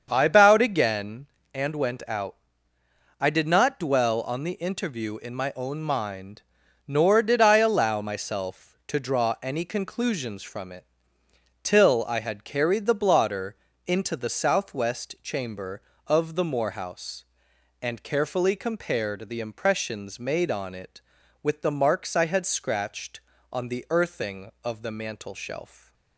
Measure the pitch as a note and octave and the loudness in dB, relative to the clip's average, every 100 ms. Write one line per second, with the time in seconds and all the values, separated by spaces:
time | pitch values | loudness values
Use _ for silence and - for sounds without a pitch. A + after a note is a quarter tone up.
0 | - A#2+ D#3 G#3 G3+ G#3+ B3 F3 A#2 G#2+ | 0 2 6 10 10 8 4 4 2 0
1 | G2+ A2+ C#3+ _ _ C3+ C#3+ D3+ B2+ B2 | -4 -10 -16 _ _ -6 -4 -2 -2 -4
2 | - A2 G2 _ _ _ _ _ _ _ | -6 -4 -6 _ _ _ _ _ _ _
3 | _ _ D3 D#3 D#3 F3 B3+ - D3+ C3 | _ _ 0 0 2 4 4 0 2 2
4 | A#2+ A2+ - B2+ D#3 F#3 F3 G3 E3+ A#2 | 4 0 -2 -6 -6 -6 -6 -4 -6 -4
5 | A2 G#2+ A#2+ B2+ C3+ - C3 D3+ D#3 C3 | -6 -6 -10 -6 -6 -4 -6 -6 -2 -2
6 | G#2 F#2+ F#2+ G#2 _ _ _ _ - C#3+ | -2 -8 -12 -18 _ _ _ _ -2 2
7 | F3 G#3+ G#3+ A#3 G#3+ G#3+ A3 G3 A2 G#2+ | 6 4 4 4 6 6 4 2 2 0
8 | G#2 G#2 - G#2 F#2 - _ _ - D3 | -4 -8 -6 -4 -6 -8 _ _ -6 -6
9 | B2+ C3 A#2 A2+ C3 D3+ F3 G#3 F#3+ - | -2 0 0 -2 -4 -4 -4 -4 -4 -2
10 | A#3+ F#3+ B2 G2 - G#2+ F#2 F2+ _ _ | -2 0 -6 -8 -10 -10 -10 -14 _ _
11 | _ _ _ _ _ _ - G#3 F#3+ A#2+ | _ _ _ _ _ _ 2 6 6 6
12 | A2+ A#2 A2+ G#2 - C#3 D#3+ G#3 G#3 G#3+ | 0 -4 -4 -8 -6 0 2 2 0 2
13 | G3+ D#3 G#2+ G2+ F#2+ - _ _ - F3+ | 4 6 4 -2 -8 -12 _ _ -2 -2
14 | F#3+ D3 A#2 - D3 E3+ - C3+ A#2 B2 | -2 -4 -4 -2 0 0 -2 -2 -2 -2
15 | - - - C#3+ A#2+ G2+ F#2 G2+ _ _ | -12 -14 -8 -6 -6 -6 -8 -10 _ _
16 | - D#3 E3 D#3+ E3+ B2+ G#2+ G#2+ F2+ - | 2 2 2 -4 -2 -2 -2 -4 -10 -10
17 | - - _ _ _ _ _ _ A#2+ A#2 | -14 -14 _ _ _ _ _ _ -6 -6
18 | - C#3+ D3+ F#3 F#3 G3 A#3 A3 - B2 | -2 -2 0 2 0 0 -6 -6 -2 -2
19 | G#2+ G2+ G#2+ A#2 A2 - G3 F#3 - G#2+ | -2 -6 -8 -8 -8 -2 0 0 -4 -8
20 | G2+ - B2 D#3+ E3+ G#2 F#2+ F#2 F#2 - | -10 -8 -4 -2 -2 -2 -6 -10 -16 -20
21 | _ _ _ _ D3 D3+ D#3 C#3+ C#3 F3+ | _ _ _ _ -4 -2 -2 2 2 2
22 | - F3 E3 F#3+ F3+ - - G#2+ G#2 - | 0 0 2 0 -2 -6 -2 -2 -4 -8
23 | - - _ _ _ B2+ B2 B2 - E3+ | -14 -18 _ _ _ -8 -6 -8 0 0
24 | E3+ - G#2 F#2+ G2 _ B2 A2 A2+ A2 | 0 -4 -8 -8 -16 _ -8 -6 -8 -8
25 | A2 G#2+ - F#2+ - - - - _ _ | -8 -10 -12 -12 -10 -12 -14 -20 _ _
26 | _ | _